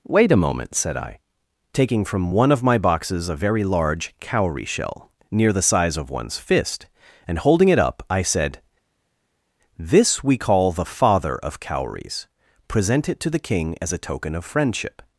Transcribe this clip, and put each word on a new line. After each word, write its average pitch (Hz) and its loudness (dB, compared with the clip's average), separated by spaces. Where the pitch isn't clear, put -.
Wait 202 4
a 131 8
moment," 67 0
said 69 -4
I. - -10
Taking 120 2
from 90 -2
one 123 4
of 123 2
my 123 4
boxes 87 -2
a 80 -4
very 101 -2
large 82 -2
cowrie 85 -4
shell, - -10
near 110 4
the 95 0
size 85 2
of 69 -8
one's 60 -8
fist, - -2
and 85 -2
holding 170 4
it 170 6
up, 69 0
I 95 0
said, 76 -2
"This 156 2
we 131 2
call 92 4
the 85 -4
father 92 0
of - -10
cowries; 62 -8
present 113 0
it - -6
to 165 -4
the 160 -2
king 82 -4
as 85 -6
a 87 -6
token 78 -8
of 85 -6
friendship." - -4